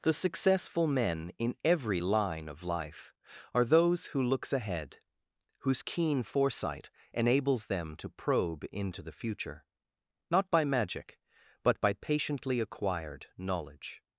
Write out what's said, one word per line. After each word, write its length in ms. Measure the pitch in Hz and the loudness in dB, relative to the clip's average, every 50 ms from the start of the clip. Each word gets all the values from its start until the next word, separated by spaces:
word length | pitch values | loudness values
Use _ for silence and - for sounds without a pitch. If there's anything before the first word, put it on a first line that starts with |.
| - | 2
The 100 | 160 151 | 2 0
successful 720 | - - 180 - - - 190 190 185 - - - 175 165 | 2 -2 -2 -2 2 2 2 2 2 0 -4 -2 0 0
men 440 | 151 139 135 117 92 85 80 80 87 - | 2 2 2 2 0 0 -2 -6 -8 -6
in 160 | _ 117 117 - _ - | _ -2 -2 -2 _ 0
every 380 | 156 175 156 131 110 98 87 | 0 0 2 0 -2 0 0
line 480 | 85 92 104 107 104 95 82 80 78 | 0 2 2 2 2 0 -4 -6 -6
of 160 | 78 73 73 87 | -10 -10 -8 -4
life 500 | 87 85 85 78 76 - - - - _ _ _ - - - - - - | -4 -2 -2 -4 -8 -12 -18 -20 -20 _ _ _ -20 -20 -20 -20 -2 0
are 120 | 123 123 | 0 4
those 420 | 117 151 165 170 175 180 170 - | 6 6 4 6 4 0 -2 -4
who 140 | - - 139 | -4 -2 0
looks 320 | 127 123 131 131 - - 139 | 0 0 0 -2 -2 -4 -4
ahead, 460 | 131 104 104 90 80 76 71 - - _ _ _ _ _ _ _ _ _ _ _ _ | -4 -2 -4 -4 -4 -6 -8 -14 -20 _ _ _ _ _ _ _ _ _ _ _ _
whose 220 | - 135 131 - | -2 -2 -2 0
keen 420 | - - - 170 170 156 147 131 113 | -4 -6 -2 -2 0 2 0 0 -2
foresight 680 | - - 139 139 139 - - - 82 73 73 - - _ _ - _ - | 0 0 2 2 2 0 0 -2 -2 -4 -4 -12 -16 _ _ -20 _ -2
enables 520 | - 117 120 127 139 131 139 135 113 - | 2 4 6 6 4 4 4 2 2 0
them 320 | - 101 90 82 80 78 | -2 -2 -2 -2 -4 -6
to 100 | - - | -8 -10
probe 560 | 87 _ - - - 135 120 95 85 82 78 - - | -10 _ -4 0 2 2 4 2 2 -2 -6 -8 -8
into 300 | - 104 98 98 87 - | -4 -4 -4 -2 -4 -6
the 100 | 80 82 | -10 -10
future, 540 | - - - 113 104 - - - 73 73 _ _ _ _ _ _ _ _ _ _ _ _ _ _ | -10 -6 -6 -6 -4 -4 -6 -8 -10 -12 _ _ _ _ _ _ _ _ _ _ _ _ _ _
not 200 | 170 185 190 _ | 0 0 2 _
by 140 | - 165 151 | 2 2 2
magic, 560 | 143 139 127 107 87 - 76 71 - - _ _ _ _ _ _ _ _ _ _ | 2 2 2 0 0 -4 -8 -10 -12 -20 _ _ _ _ _ _ _ _ _ _
but 180 | 123 - - | 2 4 4
by 100 | - 101 | 2 0
patiently 720 | 98 _ - - 151 151 - - 147 135 - 131 131 120 | 0 _ -2 0 0 0 0 -2 -2 -4 -2 -2 0 0
acquired 640 | 110 - - - 104 98 92 85 80 76 71 71 - _ _ | 0 -4 -4 -2 -2 0 0 0 -4 -6 -10 -12 -14 _ _
knowledge. 680 | - 92 95 92 87 76 71 73 71 - - - - _ _ _ | -8 -2 -2 -2 -2 -2 -6 -12 -14 -14 -16 -16 -16 _ _ _